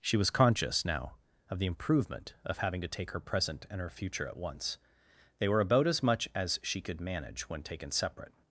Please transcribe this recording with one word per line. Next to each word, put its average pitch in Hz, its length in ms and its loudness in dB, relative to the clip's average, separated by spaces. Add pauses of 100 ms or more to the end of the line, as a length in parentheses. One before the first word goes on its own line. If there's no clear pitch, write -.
She - 160 2
was 101 120 4
conscious - 540 4
now 69 300 -2 (360)
of 90 100 -4
the 95 80 2
improvement - 680 0 (100)
of - 140 -4
having 92 240 -2
to 85 60 -4
take - 240 -6
her 90 80 -4
present - 500 -2
and 101 100 -6
her 90 100 -4
future 92 380 -6
at - 80 -10
once. 82 420 -8 (640)
They 101 80 2
were 107 140 4
about 123 260 6
as 170 140 2
much 117 320 2
as 95 300 -2
she - 180 -4
could 87 180 -6
manage 85 500 -6
when 78 120 -6
taken 76 300 -8
separate. - 420 -4 (160)